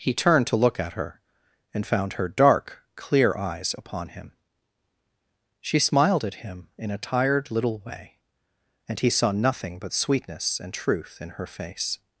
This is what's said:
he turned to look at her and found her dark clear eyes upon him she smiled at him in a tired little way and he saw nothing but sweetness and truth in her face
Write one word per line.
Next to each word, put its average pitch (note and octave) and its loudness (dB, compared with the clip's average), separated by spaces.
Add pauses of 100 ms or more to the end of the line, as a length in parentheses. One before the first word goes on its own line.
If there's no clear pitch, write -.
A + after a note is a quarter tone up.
he B2 0
turned D3+ 4
to - 2
look A#2 4
at E2+ -4
her - -6 (540)
and G#2+ -2
found G2 0
her F#2+ -2
dark B2 4 (140)
clear C3 4
eyes E2+ -4
upon F2 -8
him E2+ -12 (1300)
she - -2
smiled D3+ 4
at G2+ -6
him F#2 -10
in A2 -6
a G2+ -4
tired C3+ -2
little A2+ 0
way - -14 (720)
and G#2+ -4
he B2 2
saw A2 2
nothing G2+ -2
but F#2 -8
sweetness - -4
and F#2+ -10
truth - -4
in E2+ -10
her F#2 -6
face - -8 (200)